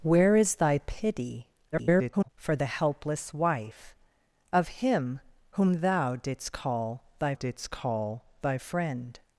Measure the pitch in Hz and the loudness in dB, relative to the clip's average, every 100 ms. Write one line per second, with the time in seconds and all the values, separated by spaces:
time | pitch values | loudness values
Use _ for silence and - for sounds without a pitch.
0 | 160 170 190 214 214 - 156 147 - - | 6 6 8 6 4 2 2 2 -2 -4
1 | 220 214 123 117 - _ _ 160 139 180 | -4 -4 -8 -10 -14 _ _ -2 4 2
2 | 127 196 - _ - 147 139 - 156 143 | 2 -2 -2 _ -4 0 -2 0 0 0
3 | 147 151 - 147 170 139 107 - - - | -6 -6 -6 -2 0 0 -6 -16 -20 -20
4 | _ _ _ _ _ 185 170 - 254 214 | _ _ _ _ _ 0 0 -2 0 2
5 | 123 131 - _ _ - 190 175 185 185 | 0 -8 -12 _ _ 2 2 4 2 2
6 | 131 127 135 127 - - 139 120 113 123 | 0 -2 -6 -8 -10 -6 -4 -2 -4 -8
7 | _ _ 147 139 127 - - - 131 110 | _ _ -4 -2 -6 -6 -12 -6 -2 -2
8 | 107 113 _ _ 143 131 - 175 165 127 | -2 -6 _ _ -4 -4 -4 -4 -4 -6
9 | 123 - _ | -10 -16 _